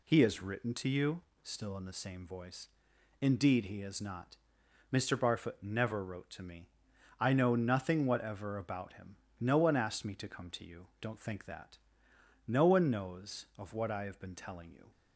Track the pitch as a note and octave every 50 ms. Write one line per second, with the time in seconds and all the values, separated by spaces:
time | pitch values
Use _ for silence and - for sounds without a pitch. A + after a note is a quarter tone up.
0 | _ - D#3+ D#3+ B2 G#2+ G2+ - F#2+ G2 G2 - - A#2 A#2+ - - C3+ C3+ C#3
1 | C#3+ D3 D#3+ E3+ _ _ _ _ _ - - - A#2 G#2 F#2+ G2 F#2 F#2 F#2 -
2 | - G2 F#2 F2+ F#2 E2 F#2 F2+ F2+ F2+ - - - _ _ _ _ _ _ _
3 | _ _ _ _ C#3 C3+ C3+ G2+ C#3+ C#3+ C3 A#2+ G#2 F#2 G#2 G2+ G2 G2 G2 -
4 | G#2 G2+ F#2 F2 - _ - _ _ _ _ _ _ _ _ _ _ _ B2 C3
5 | - - C#3+ A2+ C3 A#2+ A#2 A2+ - A2+ - _ - G2+ G#2+ A#2 B2 A#2 G#2+ G#2
6 | F#2+ F#2 F2+ F2+ F#2 _ - - F#2 F2+ E2+ E2+ F2 _ _ _ _ _ _ _
7 | - - - _ B2 C3 C3+ C3+ B2+ B2 A#2+ A#2+ A#2 A#2 B2+ C3 - - E3 D#3
8 | C#3+ B2+ B2 A#2 A2+ A2 G#2+ F#2+ G#2 G2+ G2+ G2+ F#2 - F#2+ F#2 F#2 - - -
9 | F#2 F#2 G#2+ _ _ _ _ _ A#2 B2 C#3 D#3 E3+ E3 D3 C3 A2 A2 - -
10 | - G#2 F#2+ - - G2 - - F2+ F2 - - - F2 E2+ E2+ F2 - _ _
11 | - A2 A2 - - A#2 G#2+ F#2+ - - E2 D#2 - _ - _ _ _ _ _
12 | _ _ _ _ _ _ _ _ _ - A2 C3 D#3+ F3+ F#3+ F#3+ F3 C#3+ A#2 G#2
13 | G2 F#2 F2+ F#2 G2 G2+ - - - _ _ - G2+ F2+ G#2+ A2 A2+ A2 G#2+ G2+
14 | G2+ G2+ F#2 _ - F#2 F2+ - - - F#2+ F2 E2 E2 D#2 - - - _ _
15 | _ _ _